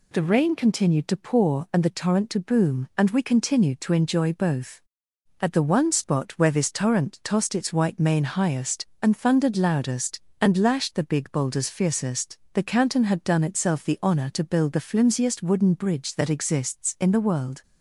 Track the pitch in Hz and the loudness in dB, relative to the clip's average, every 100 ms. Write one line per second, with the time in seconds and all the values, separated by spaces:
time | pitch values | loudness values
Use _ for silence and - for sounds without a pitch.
0 | _ - 160 220 330 320 233 - 185 156 | _ -4 2 2 2 2 0 2 2 2
1 | - 180 - 247 180 139 160 180 165 - | 0 -6 0 2 2 0 -2 0 0 -2
2 | 175 185 214 208 180 240 170 131 131 - | 0 0 0 -6 0 2 2 0 -4 0
3 | 196 247 - 240 - 269 160 - - 170 | 2 2 0 0 2 2 2 0 -2 0
4 | 160 170 160 170 185 135 127 - _ _ | 2 0 -2 0 -2 -2 -6 -16 _ _
5 | _ _ _ _ 180 170 147 208 320 - | _ _ _ _ -2 0 2 2 2 -2
6 | - 135 - - 160 147 139 - 208 220 | -2 -4 -4 0 2 2 -2 -2 0 0
7 | 135 - - 214 - 185 - 160 160 - | -2 -6 -4 -2 -2 -6 -2 0 0 0
8 | 156 156 139 185 190 131 131 - - - | 2 2 0 0 0 0 -4 -8 -10 -2
9 | 214 208 247 262 269 190 180 156 131 127 | -2 0 2 2 2 2 0 0 -2 -4
10 | - - - _ 208 180 220 262 - - | -6 -10 -18 _ 2 4 2 0 -4 -6
11 | 160 147 135 147 135 139 135 - 180 - | -2 -2 -2 -4 -2 -2 -6 -2 -2 -2
12 | 131 123 - - - - 185 226 254 254 | -4 -6 -10 -14 -6 -4 -2 0 0 0
13 | 214 185 - 170 160 - 190 156 - 151 | 0 0 0 0 0 -2 -2 -2 -2 -2
14 | 190 165 135 - 160 170 156 151 - 214 | 0 0 -2 -6 -2 0 0 -2 -2 2
15 | 240 226 247 - 170 196 190 170 196 151 | 2 2 -2 -2 -2 2 2 2 -2 -4
16 | - - 151 147 - 147 127 - - - | -4 -4 -2 -2 -2 -2 -4 -6 -10 -2
17 | 185 220 214 160 131 131 _ _ | 0 2 0 -2 -4 -10 _ _